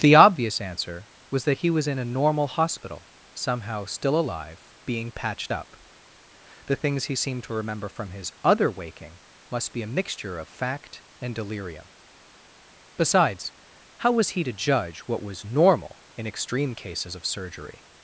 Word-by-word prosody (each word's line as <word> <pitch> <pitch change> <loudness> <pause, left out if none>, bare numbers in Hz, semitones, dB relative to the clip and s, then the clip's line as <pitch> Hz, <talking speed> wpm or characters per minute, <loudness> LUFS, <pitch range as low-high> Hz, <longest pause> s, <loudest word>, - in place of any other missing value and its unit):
The 150 0 +11
obvious 130 - +10
answer 90 -1 -6 0.2
was 135 -2 -1
that 140 -2 +2
he 170 - +2
was 155 -3 +2
in 140 -2 -1
a 125 - -3
normal 145 +4 +2
hospital, 160 +4 -2 0.3
somehow 115 -4 -3
still 135 +9 0
alive, 80 - -4
being 115 -1 -4
patched - - -4
up. - - -5 0.9
The 140 - +1
things 140 -3 0
he 140 - -3
seemed 125 -2 -1
to 115 - -8
remember 105 -2 -4
from 100 -4 -9
his 95 -2 -7
other - - +5
waking - - -13 0.3
must 120 -1 -2
be 120 - -4
a 105 - -7
mixture 110 - -3
of 80 -1 -9
fact 130 - -6 0.2
and 125 -3 -6
delirium. 100 -7 -8 1.1
Besides, - - +4 0.5
how 240 - +4
was 225 -3 +3
he 175 - -1
to 125 - -4
judge 105 - 0
what 115 -3 -4
was 100 -2 -9
normal 155 - +4
in 115 - -7
extreme 125 +4 -2
cases 90 -3 -6
of 90 -2 -11
surgery? 95 -4 -5
120 Hz, 165 wpm, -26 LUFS, 100-140 Hz, 1.1 s, The